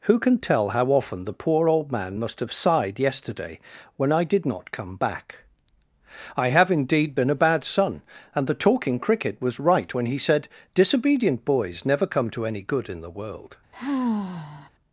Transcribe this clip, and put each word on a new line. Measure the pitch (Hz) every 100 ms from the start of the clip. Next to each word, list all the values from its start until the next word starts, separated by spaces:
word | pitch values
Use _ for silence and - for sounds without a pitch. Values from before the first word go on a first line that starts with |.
Who | - 233
can | 254 247
tell | - 131 104
how | 120 127
often | 139 - 92
the | 92 -
poor | - 156 165
old | 160 147
man | 117 92 101
must | 113 -
have | 120
sighed | - 180 160 101 107
yesterday | 135 - - 110 82 80 - - - -
when | 139
I | 156
did | 170 196 165
not | 92 -
come | - 95 92
back! | 120 82 - - _ _ _ _ _ _ _ - - -
I | 127
have | 147 180
indeed | 165 135 156 151 135
been | 127
a | 143
bad | 160 165
son, | - - 190 78 _ - - 151
and | 139
the |
Talking | 147 196 254 - 123
Cricket | - 113 110 101
was | 127 117
right | 147 180 90
when | 127
he | 120 135
said: | - 151 - - _
'Disobedient | - 185 262 285 285 214 123 -
boys | 135 92 90 127
never | 143 190
come | 143 117
to | -
any | 110 104
good | 101 139 104
in | 87
the | 85
world.' | 87 107 87 - - _ - 262 269 247 214 190 180 151 147 147 _ _